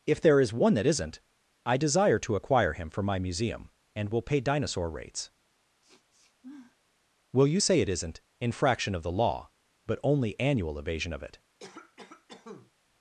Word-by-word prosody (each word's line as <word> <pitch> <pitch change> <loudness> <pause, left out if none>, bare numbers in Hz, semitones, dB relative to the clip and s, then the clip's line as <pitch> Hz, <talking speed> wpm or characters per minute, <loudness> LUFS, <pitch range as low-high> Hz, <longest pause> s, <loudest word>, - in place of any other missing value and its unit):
If 150 0 +2
there 150 -5 +7
is 130 -6 +3
one 210 - +4
that 190 - +1
isn't, 140 - 0 0.4
I 120 +1 +2
desire 165 +8 +4
to 110 - -3
acquire 95 - +2
him 80 - -10
for 105 - -5
my 100 -1 -1
museum, 90 -1 -5 0.3
and 105 0 -5
will 115 -1 -1
pay 145 +3 0
Dinosaur 135 - -2
rates. 80 - -9 2.0
Will 135 +2 +6
you 165 +7 +1
say 200 -2 +5
it - - 0
isn't 85 -2 -5 0.2
infraction 115 -3 0
of 90 - -5
the - - -5
law, - - -1 0.4
but - - -3
only 130 -6 +1
annual 110 - -1
evasion 80 +1 -5
of - - -11
it? - - -16
115 Hz, 155 wpm, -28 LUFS, 90-145 Hz, 2.0 s, there